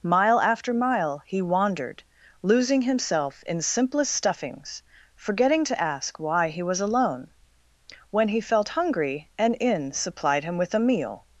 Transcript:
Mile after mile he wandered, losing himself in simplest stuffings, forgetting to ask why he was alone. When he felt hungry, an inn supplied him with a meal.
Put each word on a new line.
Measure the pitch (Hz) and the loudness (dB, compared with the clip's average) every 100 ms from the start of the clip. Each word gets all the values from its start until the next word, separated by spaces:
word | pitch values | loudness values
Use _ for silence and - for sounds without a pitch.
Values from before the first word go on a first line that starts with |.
Mile | 175 180 208 233 | 4 4 6 4
after | 185 226 - | 4 0 -2
mile | 240 254 240 156 143 - | 0 0 0 0 -4 -4
he | 190 | -4
wandered, | 175 180 202 170 123 - _ _ - _ | 0 2 2 -2 -8 -12 _ _ -20 _
losing | 185 240 247 269 | 2 2 4 2
himself | 247 254 - 165 139 - | 2 0 0 0 -2 -6
in | - 170 | -6 -4
simplest | 156 - 254 294 277 | -2 0 0 0 -2
stuffings, | - 302 269 139 - - - _ - - | 0 0 -2 -8 -10 -14 -16 _ -20 -20
forgetting | _ - 202 254 320 | _ -6 2 4 4
to | 302 247 | 0 -2
ask | 160 143 - - | -2 -2 -8 -6
why | 156 170 165 | -2 0 0
he | 156 | -2
was | 180 185 | -4 -2
alone. | 202 233 233 127 - _ _ _ _ _ - - - | 0 2 0 -2 -10 _ _ _ _ _ -20 -20 -4
When | 208 220 | 0 0
he | 220 | 0
felt | 208 220 208 | 0 0 0
hungry, | 311 349 202 143 139 - - | -2 -2 0 -2 -4 -10 -2
an | 226 | 0
inn | - 247 190 135 | 2 0 0 -2
supplied | - 185 - 151 143 | -6 -8 -2 0 0
him | 156 175 | 0 -4
with | 175 | 0
a | 214 | 0
meal. | 233 226 117 101 _ _ | 2 0 -2 -8 _ _